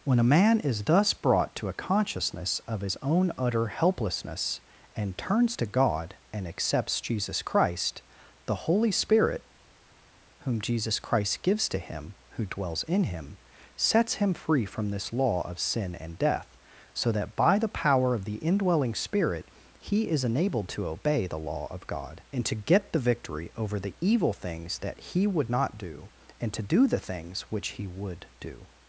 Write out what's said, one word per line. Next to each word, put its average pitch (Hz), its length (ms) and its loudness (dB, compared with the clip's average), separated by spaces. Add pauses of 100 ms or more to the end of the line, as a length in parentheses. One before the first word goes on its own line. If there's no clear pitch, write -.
When 131 140 4
a 117 140 6
man 208 300 6
is 110 240 -2
thus 190 280 4
brought 95 440 4
to 107 100 -2
a 90 60 -2
consciousness - 840 -2 (100)
of 110 140 -4
his 98 220 -2
own 175 340 2
utter 117 300 2
helplessness - 920 -2 (360)
and 101 200 -2
turns 233 420 2
to 117 100 -2
God 98 480 0 (180)
and 98 140 -4
accepts - 540 -2
Jesus - 420 -4
Christ, - 580 0 (460)
the - 180 -2
Holy 214 240 2
Spirit, 185 560 2 (960)
whom 113 200 -2
Jesus 113 380 -2
Christ - 420 0
gives 214 300 2
to 92 80 0
him 80 360 -8 (160)
who 110 140 -2
dwells 92 380 -4
in 185 220 2
him, 87 340 -6 (360)
sets - 400 2
him 202 200 2
free 135 320 2
from 104 240 -2
this 101 240 -4
law 117 340 2
of 90 100 -8
sin 92 360 -2
and 82 240 -10
death - 400 -2 (340)
so - 180 0
that 104 240 -2
by 160 240 4
the 208 100 0
power 127 460 2
of 101 120 -4
the 104 80 -4
indwelling 170 580 2
Spirit 110 560 -2 (300)
he 214 280 0
is 139 180 0
enabled 123 440 0
to 95 180 -4
obey 101 400 0
the 80 120 -4
law 76 320 -4
of - 160 -10
God 73 340 -8 (140)
and 120 100 0
to - 100 -2
get 160 380 2
the 156 60 0
victory 87 580 0
over 104 240 -2
the 98 180 -6
evil 185 360 2
things 82 460 -6
that - 180 -6
he 190 280 0
would 156 240 0
not 123 280 0
do 82 320 -12 (320)
and 110 120 -2
to 107 100 -4
do 180 220 4
the 117 140 2
things 90 440 -8
which - 260 -4
he 101 180 -8
would 92 400 -8 (140)
do. 64 260 -10 (220)